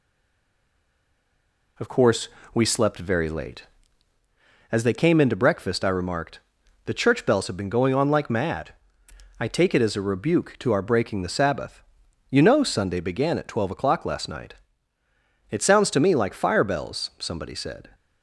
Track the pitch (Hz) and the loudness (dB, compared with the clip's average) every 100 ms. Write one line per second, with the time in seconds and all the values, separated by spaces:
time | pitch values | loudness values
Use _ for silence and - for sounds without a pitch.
0 | _ _ _ _ _ _ _ _ _ _ | _ _ _ _ _ _ _ _ _ _
1 | _ _ _ _ _ _ _ _ - - | _ _ _ _ _ _ _ _ -6 4
2 | 120 113 - - - 117 110 - 107 - | 4 4 -6 -18 -6 -2 0 2 0 -2
3 | 90 90 80 78 60 57 - _ _ _ | -2 -2 -2 -6 -10 -16 -20 _ _ _
4 | _ _ _ _ _ _ _ 113 117 - | _ _ _ _ _ _ _ 0 0 2
5 | 165 165 135 101 131 165 98 92 98 92 | 4 6 4 4 2 0 -6 -2 -2 -2
6 | 90 85 80 - _ _ _ _ - 113 | -4 -6 -8 -18 _ _ _ _ -10 0
7 | 240 240 - 101 - 90 98 117 131 135 | 0 0 0 0 0 -8 -4 0 0 2
8 | 139 151 143 113 156 90 76 - _ _ | 2 0 0 -2 -2 -6 -10 -20 _ _
9 | _ - - _ 117 - 185 160 110 104 | _ -20 -20 _ -6 0 2 4 2 0
10 | 98 95 120 170 - - 131 101 92 117 | -4 -2 0 0 -2 -6 0 0 2 0
11 | 117 101 90 - 139 - - - _ _ | 0 -4 -4 0 0 0 -10 -14 _ _
12 | _ _ _ 135 175 302 262 - 98 90 | _ _ _ 4 6 6 2 -2 -2 -2
13 | 87 90 156 123 - 117 95 92 135 165 | -4 -4 -2 -2 -4 -4 -4 -2 0 0
14 | - 73 - 64 60 - _ _ _ _ | -2 -6 -8 -12 -14 -20 _ _ _ _
15 | _ _ _ _ _ 107 - 208 196 139 | _ _ _ _ _ -4 4 4 4 2
16 | 180 151 95 - 175 208 110 82 60 - | 2 2 0 -2 0 0 0 -4 -6 -10
17 | - _ - 82 67 65 80 50 - _ | -12 _ -10 -8 -10 -10 -12 -14 -18 _
18 | _ _ | _ _